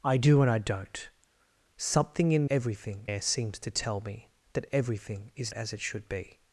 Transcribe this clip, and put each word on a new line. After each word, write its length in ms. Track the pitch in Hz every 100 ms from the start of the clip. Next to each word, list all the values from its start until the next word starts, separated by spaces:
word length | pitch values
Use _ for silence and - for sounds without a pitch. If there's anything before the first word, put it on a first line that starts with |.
"I 140 | 143 131
do 240 | 131 147
and 80 | 131
I 80 | 113
don't. 540 | 104 98 95 - - _ _ _ _ _ _ _
Something 540 | - 151 - - 165
in 160 | 156 143
everything 600 | 139 120 101 - 98
air 160 | 107 101
seems 380 | - - 110 -
to 100 | -
tell 320 | - 113 101
me 300 | 107 101 - _ _
that 120 | - -
everything 600 | 139 120 107 - 101 104
is 200 | - 120
as 200 | - 110
it 60 | 104
should 280 | - 107 -
be." 320 | 95 - _ _